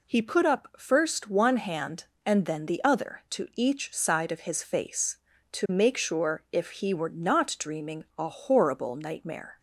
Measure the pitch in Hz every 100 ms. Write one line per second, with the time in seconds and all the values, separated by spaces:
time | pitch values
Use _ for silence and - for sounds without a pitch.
0 | _ 233 226 349 339 262 - - - 262
1 | 320 - 208 196 233 254 190 156 139 160
2 | - _ - 208 165 156 156 170 277 -
3 | - - _ - - - 254 277 - -
4 | - 160 165 165 - 156 - 180 - -
5 | - - _ _ _ - 202 185 226 254
6 | - 160 160 156 _ 180 175 - 196 175
7 | 165 165 170 311 - - 151 156 151 156
8 | - - 156 - - 262 156 135 120 127
9 | 156 160 - - - -